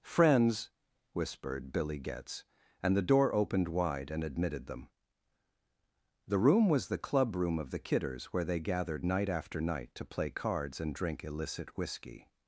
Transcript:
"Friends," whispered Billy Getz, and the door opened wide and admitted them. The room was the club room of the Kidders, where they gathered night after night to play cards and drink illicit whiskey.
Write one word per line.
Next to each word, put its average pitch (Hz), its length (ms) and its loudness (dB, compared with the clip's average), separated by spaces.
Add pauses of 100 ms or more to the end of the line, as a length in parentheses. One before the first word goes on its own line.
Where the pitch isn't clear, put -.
"Friends," 123 680 4 (420)
whispered 67 580 -4
Billy 76 280 -2
Getz, 64 440 -10 (380)
and 95 160 2
the 95 80 2
door 135 300 4
opened 98 320 2
wide 80 420 -2
and 80 140 -2
admitted 73 420 -2
them. 64 240 -10 (1400)
The 101 120 2
room 185 300 6
was 147 180 2
the 95 100 -2
club 123 380 0
room 85 240 2
of 71 100 -6
the 92 100 -4
Kidders, 71 540 -4
where 87 120 0
they 85 140 0
gathered 82 460 -2
night 92 260 0
after 80 320 -4
night 76 360 -4
to - 80 -8
play 78 260 -4
cards 76 480 -4
and 78 160 -4
drink 80 300 -4
illicit 76 520 -6
whiskey. 67 520 -8 (180)